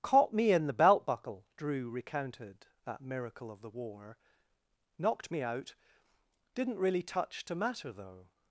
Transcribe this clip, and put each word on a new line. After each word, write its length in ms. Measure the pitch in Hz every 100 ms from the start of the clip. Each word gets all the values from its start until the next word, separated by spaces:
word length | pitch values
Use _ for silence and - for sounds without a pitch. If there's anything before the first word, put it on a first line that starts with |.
"Caught 300 | - 269 -
me 180 | 214 226
in 140 | 175
the 80 | 151
belt 320 | 117 170 202
buckle," 400 | - 120 - 98 _ -
Drew 320 | 147 139 120
recounted 760 | 120 - 147 135 - 107 95 - _
that 160 | - 107
miracle 500 | 131 131 120 - 117
of 100 | 104
the 80 | 110
war. 480 | 113 120 104 104 113 _ _ _ _ _ _ _ -
"Knocked 320 | 190 - -
me 140 | 160
out; 320 | 120 123 - - _ _ _ _ _ _ _
didn't 240 | - 262 208
really 240 | 185 180
touch 420 | 175 185 - -
to 100 | -
matter, 360 | 175 220 240 135
though." 380 | 98 95 92 90 _ _